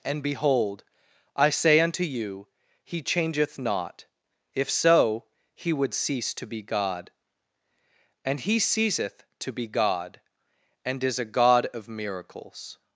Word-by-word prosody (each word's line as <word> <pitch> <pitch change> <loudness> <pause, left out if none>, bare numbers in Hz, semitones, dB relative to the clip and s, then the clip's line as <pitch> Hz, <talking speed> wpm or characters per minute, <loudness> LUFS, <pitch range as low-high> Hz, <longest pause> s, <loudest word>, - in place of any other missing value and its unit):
And 145 0 -3
behold, 135 -8 0 0.5
I 145 +2 +5
say 155 +1 +6
unto 170 +2 +1
you 105 - -5 0.4
he 170 -1 -6
changeth 160 -2 0
not; - - -4 0.5
if 135 0 -1
so 115 -9 +4 0.3
he 170 - -3
would 140 -4 0
cease 130 -6 -1
to - - -9
be 115 -2 -7
God; 95 -4 -3 1.1
and 135 +2 -1
he 215 - +1
ceaseth 220 - +1 0.2
to - - -5
be 120 -2 -6
God, 90 -5 -1 0.6
and 130 0 -4
is 130 -1 0
a 125 - -2
God 120 +2 +5
of 115 -3 -11
miracles. 105 -5 -9
130 Hz, 135 wpm, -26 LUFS, 110-150 Hz, 1.1 s, say